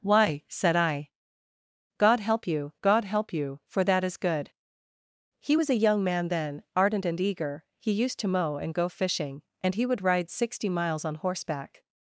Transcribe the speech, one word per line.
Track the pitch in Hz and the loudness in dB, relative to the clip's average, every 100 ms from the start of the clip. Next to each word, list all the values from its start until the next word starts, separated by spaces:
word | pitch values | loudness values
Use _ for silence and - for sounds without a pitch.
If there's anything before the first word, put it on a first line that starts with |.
'Why,' | 196 214 208 143 _ | 4 4 4 0 _
said | - 180 | 0 2
I. | 170 170 143 147 _ _ _ _ _ _ _ _ _ | 2 0 -2 -8 _ _ _ _ _ _ _ _ _
'God | 208 240 | 4 4
help | 208 226 - | 0 -2 0
you | 151 143 _ | -2 -4 _
god | 196 220 202 | 2 2 2
help | 208 214 | -4 -2
you, | 160 139 139 _ | -4 -4 -6 _
for | 190 | 0
that | 185 185 | 2 2
is | 185 - | 0 -2
good.' | 180 156 - _ _ _ _ _ _ _ _ _ | -2 -2 -6 _ _ _ _ _ _ _ _ _
He | - | 0
was | 311 302 | 2 4
a | |
young | 240 214 208 | 4 4 4
man | 190 175 175 | 0 0 -2
then, | 170 151 143 _ - | -2 -4 -8 _ 0
ardent | 196 202 | 2 2
and | 180 170 | -2 -2
eager; | 196 185 151 147 _ _ | -2 -2 -6 -6 _ _
he | - | -2
used | 202 254 - | 0 0 -2
to | 196 | -2
mow | 185 160 | 0 0
and | 143 160 | -2 -4
go | 160 175 | -2 -2
fishing, | - 185 - 143 139 _ _ | -2 -4 -2 -6 -8 _ _
and | 185 | -4
he | 190 | -2
would | 247 240 | -2 0
ride | 185 180 170 | 2 0 -2
sixty | - 233 - 202 | -4 -4 -2 -2
miles | 175 170 156 | -2 -2 -2
on | 160 156 | -4 -4
horseback. | 185 185 - 143 135 _ _ _ | -4 -6 -6 -6 -8 _ _ _